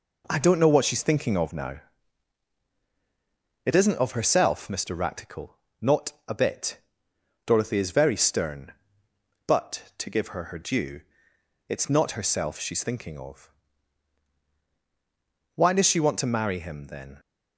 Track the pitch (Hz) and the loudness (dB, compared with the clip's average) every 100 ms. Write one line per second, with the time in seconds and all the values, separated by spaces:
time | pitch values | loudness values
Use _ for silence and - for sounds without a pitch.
0 | _ _ - 151 170 175 160 147 120 120 | _ _ -6 2 2 6 6 6 4 0
1 | - 151 - 95 80 80 65 69 _ _ | 0 0 2 0 0 -4 -8 -10 _ _
2 | _ _ _ _ _ _ _ _ _ _ | _ _ _ _ _ _ _ _ _ _
3 | _ _ _ _ _ _ - 160 202 - | _ _ _ _ _ _ 2 4 4 2
4 | 123 120 107 180 123 73 - 92 - 87 | -2 0 2 4 4 0 -6 -6 -6 -2
5 | 87 - - - 73 _ _ _ 117 143 | -4 -4 -14 -14 -14 _ _ _ 0 0
6 | - _ - 107 117 - - - _ _ | 0 _ -12 0 0 0 -10 -12 _ _
7 | _ _ _ _ - 113 92 104 92 139 | _ _ _ _ 2 2 4 -2 0 2
8 | 151 104 - - 82 71 67 - _ _ | 2 2 0 0 -4 -6 -16 -20 _ _
9 | _ _ _ _ - 147 - - - - | _ _ _ _ 0 0 0 -14 -14 -14
10 | - 110 101 95 82 82 - 131 71 71 | -4 -4 -4 -8 -10 -10 -4 -4 -4 -10
11 | _ _ _ _ _ _ _ 107 - 147 | _ _ _ _ _ _ _ -6 0 0
12 | - - 98 - 78 - - - - 120 | 0 -4 -4 -2 -4 -6 -8 -6 -6 -6
13 | 90 73 67 65 _ _ _ _ _ _ | -10 -12 -14 -18 _ _ _ _ _ _
14 | _ _ _ _ _ _ _ _ _ _ | _ _ _ _ _ _ _ _ _ _
15 | _ _ _ _ _ - 170 190 185 175 | _ _ _ _ _ 2 4 4 2 4
16 | 151 104 127 117 107 92 85 73 71 71 | 2 2 -2 0 0 -2 -6 -10 -10 -12
17 | 67 71 _ _ _ | -14 -18 _ _ _